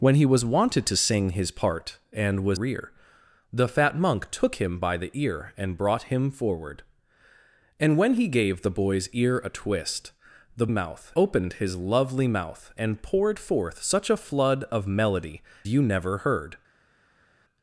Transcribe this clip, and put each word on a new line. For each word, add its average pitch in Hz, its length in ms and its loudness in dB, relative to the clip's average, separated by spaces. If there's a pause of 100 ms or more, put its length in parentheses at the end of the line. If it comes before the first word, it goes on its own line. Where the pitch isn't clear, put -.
When 135 140 6
he 147 100 6
was 131 180 4
wanted 143 440 2
to 95 100 0
sing 101 320 2
his 90 220 -2
part - 480 -4 (120)
and 101 320 -2
was 98 160 0
rear, 113 380 -4 (600)
the 120 160 2
fat 147 280 2
monk 156 360 0
took - 240 0
him 90 240 -2
by 90 160 0
the 87 180 -6
ear 101 420 -4
and 95 220 -4
brought 101 360 0
him 131 140 0
forward; 85 540 -4 (960)
and 151 180 4
when 226 180 4
he 233 120 2
gave 107 360 2
the 104 80 0
boy's 98 400 0
ear 123 340 2
a 98 60 -8
twist, - 600 -4 (460)
the 117 120 2
mouth 92 480 -4
opened 135 380 2
his 92 220 -4
lovely 131 500 0
mouth 92 500 -4
and 110 240 -2
poured 208 380 0
forth 101 420 -4
such - 300 -2
a 107 100 2
flood 135 440 0
of 107 220 -2
melody 98 540 0 (260)
you 127 120 2
never 98 460 0
heard. 85 320 -2 (1040)